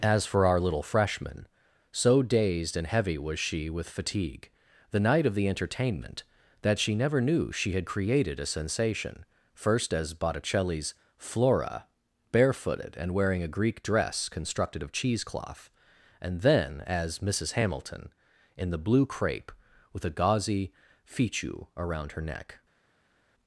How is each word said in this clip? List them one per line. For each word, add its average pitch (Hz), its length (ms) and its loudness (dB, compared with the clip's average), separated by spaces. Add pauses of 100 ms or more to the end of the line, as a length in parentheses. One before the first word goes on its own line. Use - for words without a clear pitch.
As 107 220 4
for 98 200 4
our 90 140 6
little 87 220 0
freshman, - 640 -2 (440)
so 127 320 6
dazed 101 520 2
and 82 120 -2
heavy 92 320 0
was 78 200 -4
she 80 320 -4
with 82 200 -6
fatigue, - 600 -6 (420)
the 104 80 2
night 139 260 4
of 104 80 2
the 98 140 2
entertainment, 90 760 -4 (380)
that 104 180 4
she 107 160 0
never 139 240 2
knew 123 320 2
she - 220 -2
had 90 120 0
created 87 540 0
a 71 60 -4
sensation, - 800 -4 (280)
first 107 400 2
as 82 200 -2
Botticelli's 82 800 -2 (240)
"Flora," 113 680 0 (460)
barefooted 120 680 2
and 87 160 -4
wearing 95 300 2
a 78 100 -6
Greek 107 280 0
dress - 480 0
constructed 87 520 -4
of 73 120 -10
cheesecloth, - 760 -4 (520)
and 90 200 -4
then 85 440 2
as 85 360 -4
"Missus 98 300 -2
Hamilton," - 600 -2 (420)
in 90 140 -2
the 85 80 -2
blue 117 280 4
crepe 69 460 -4 (400)
with 92 140 -6
a 87 40 0
gauzy 98 640 2 (320)
fichu - 720 -4
around 80 360 -4
her 80 100 -8
neck. - 380 -8 (880)